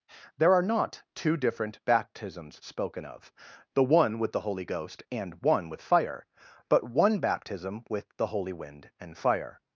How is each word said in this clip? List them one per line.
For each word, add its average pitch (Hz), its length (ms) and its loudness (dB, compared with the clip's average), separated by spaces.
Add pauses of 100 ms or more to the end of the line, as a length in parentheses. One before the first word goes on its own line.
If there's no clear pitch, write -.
(340)
There 160 200 6
are 180 80 4
not 202 400 -2 (100)
two 160 240 0
different 113 480 -2
baptisms 92 800 -2
spoken 92 400 -6
of, 62 260 -16 (440)
the 135 80 6
one 131 340 4
with 113 140 0
the - 100 -2
Holy 95 240 -4
Ghost 87 460 -8
and 95 320 -8
one 113 260 2
with 80 100 -10
fire, 110 460 0 (440)
but 135 200 4
one 180 300 4
baptism 101 680 -4
with 104 200 -6 (100)
the 113 100 0
Holy 98 260 -4
Wind 73 360 -12 (100)
and 85 160 -14
Fire. 87 460 -2 (140)